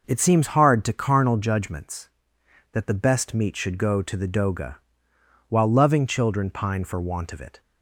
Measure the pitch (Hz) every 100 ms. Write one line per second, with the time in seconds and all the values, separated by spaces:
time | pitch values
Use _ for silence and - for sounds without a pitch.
0 | - 127 - 175 147 156 151 117 110 -
1 | - 139 127 113 110 107 98 78 - -
2 | - _ _ _ _ _ _ 113 - 98
3 | 131 131 - 113 104 - 98 90 107 101
4 | 95 98 95 101 98 87 65 - _ _
5 | _ _ _ _ _ 110 110 120 147 151
6 | 135 - 113 101 98 - 101 95 90 90
7 | 87 87 85 73 62 - _ _